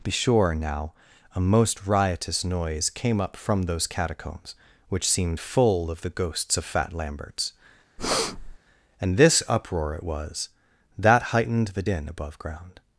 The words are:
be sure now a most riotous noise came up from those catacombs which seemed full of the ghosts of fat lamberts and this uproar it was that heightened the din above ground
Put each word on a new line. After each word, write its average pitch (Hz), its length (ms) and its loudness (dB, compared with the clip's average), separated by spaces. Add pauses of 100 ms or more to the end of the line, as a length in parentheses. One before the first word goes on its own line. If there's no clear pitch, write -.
be 101 80 -4
sure 101 440 4
now 76 380 -6 (420)
a 90 40 -2
most 101 460 4
riotous 95 580 0
noise 85 460 -2
came 113 320 0
up - 160 -6
from 98 260 0
those 85 240 -2
catacombs - 680 -6 (340)
which 92 200 -2
seemed 85 300 0
full 92 540 2
of 82 100 -8
the 90 80 -6
ghosts - 480 -4
of 85 80 -6
fat - 280 -2
lamberts 73 580 -6 (1500)
and 92 160 0
this 117 320 8
uproar 82 460 -2
it 85 100 -10
was 76 440 -6 (500)
that 113 360 6
heightened 117 340 2
the 95 160 -4
din 87 260 -2
above 76 300 -10
ground 82 420 -12 (200)